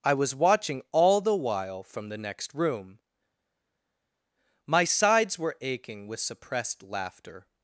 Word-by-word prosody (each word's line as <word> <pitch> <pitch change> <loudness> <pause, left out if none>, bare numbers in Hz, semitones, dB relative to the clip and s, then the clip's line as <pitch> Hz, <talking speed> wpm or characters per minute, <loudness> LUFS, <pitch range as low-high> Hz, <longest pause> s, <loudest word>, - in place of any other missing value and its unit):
I 140 0 +4
was 140 -1 0
watching 170 -1 +2
all 180 +6 +6
the 215 +1 +2
while 95 - -4
from 105 +2 -12
the 105 - -9
next 105 +4 -9
room. 105 - -3 1.7
My 165 +4 +4
sides 210 0 +4
were 160 0 -4
aching 120 -5 -8
with 110 +1 -9
suppressed - - -5
laughter. 95 -1 -10
140 Hz, 135 wpm, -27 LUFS, -, 1.7 s, all